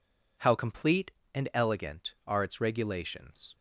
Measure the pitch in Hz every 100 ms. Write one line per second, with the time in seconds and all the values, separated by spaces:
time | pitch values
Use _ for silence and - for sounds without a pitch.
0 | _ _ _ _ 131 117 117 - 156 180
1 | 190 _ _ 139 135 120 113 107 76 80
2 | - _ - 101 98 - 113 113 107 92
3 | - - - - - -